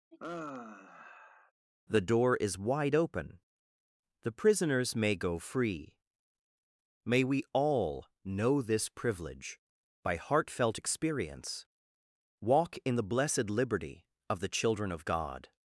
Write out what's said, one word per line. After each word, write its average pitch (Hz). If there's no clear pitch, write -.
The 107
door 117
is 95
wide 139
open. 151
The 113
prisoners 151
may 107
go 85
free. 104
May 123
we 135
all 117
know 110
this 110
privilege 80
by 90
heartfelt 127
experience, 98
walk 139
in 127
the 117
blessed 117
liberty 104
of 98
the 92
children 104
of 80
God. 76